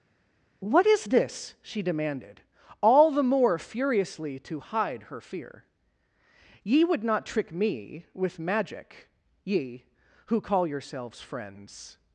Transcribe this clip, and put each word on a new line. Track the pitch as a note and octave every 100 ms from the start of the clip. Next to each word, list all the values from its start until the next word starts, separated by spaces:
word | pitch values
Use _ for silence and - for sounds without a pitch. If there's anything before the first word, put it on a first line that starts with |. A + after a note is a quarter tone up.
| _ _ _ _ _ _
"What | G3 C#4+ G4
is | G#4+
this?" | G#3 B3 C3 - - -
she | - G#3+
demanded, | F3+ D#3 D3+ C#3 G2 - _ _ - -
all | G#3+ C4 D#4+
the | C#4+
more | B3+ C4+ A#3+ E3
furiously | - A3 C#4 A3+ F#3 - D#3 C3+
to | - D#3
hide | - A3 F#3 A#2+
her | A2+ B2+
fear. | - F#3 A#2 - _ _ _ _ _ _ _ _ - -
"Ye | G3 C#4+
would | E4+ D4
not | A3+ G#3+
trick | - A#3 -
me | E3 G#3+ B2+ G#2 C#3+ -
with | - F#3 -
magic; | E3 G#3+ G3 F#2 - - _ _ _ _
ye, | - G3 C3 B2 _ _ _ _ -
who | A3
call | - G3 E3+
yourselves | C#3+ - C#3 A#2+ -
friends!" | - C3+ G2+ G2 G2+ - - - _